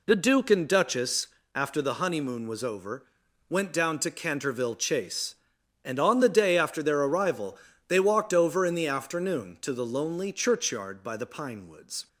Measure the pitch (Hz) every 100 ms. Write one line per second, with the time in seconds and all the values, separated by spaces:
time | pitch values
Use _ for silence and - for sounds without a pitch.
0 | - 208 233 269 254 202 156 190 170 127
1 | 123 - - _ _ 135 139 156 135 123
2 | 180 160 135 120 113 110 127 101 95 127
3 | _ _ _ _ _ 180 196 160 165 156
4 | 170 - 170 143 143 120 120 110 - 151
5 | 135 - - - _ _ _ _ - 131
6 | 170 254 247 202 202 175 156 165 151 147
7 | 139 170 196 113 98 - - _ _ 185
8 | 196 214 214 175 170 170 180 170 156 139
9 | - 175 185 160 95 85 - 123 120 127
10 | 156 170 196 190 240 226 - 117 95 95
11 | 113 110 104 - 143 107 87 80 - -
12 | - _